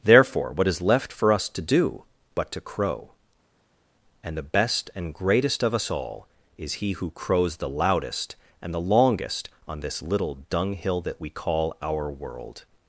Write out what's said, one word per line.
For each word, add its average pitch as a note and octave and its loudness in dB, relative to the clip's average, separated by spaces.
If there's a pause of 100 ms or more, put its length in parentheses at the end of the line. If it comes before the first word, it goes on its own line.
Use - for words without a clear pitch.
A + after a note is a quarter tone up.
Therefore, G#2+ 8
what F#2 2
is F2+ 0
left A2 2
for G#2+ 4
us G#2 2
to - -6
do, C3+ 0 (300)
but - -4
to F2 -8
crow? - -4 (1120)
And D#2+ -6
the D2+ -6
best G2+ 0
and E2+ -6
greatest A2+ 0
of A#2 0
us - -4
all, B1 -6 (280)
is D#2 -8
he G2+ -4
who F2+ -4
crows F2+ 0
the C#2+ -6
loudest D2+ -2 (260)
and F2 -6
the E2+ -2
longest G2+ 2 (180)
on D2+ -8
this C#2+ -6
little D#2 -4
dunghill F#2 -2
that E2+ -8
we D#2 -8
call D#2+ -2
our D#2 -4
world! B1 -12 (240)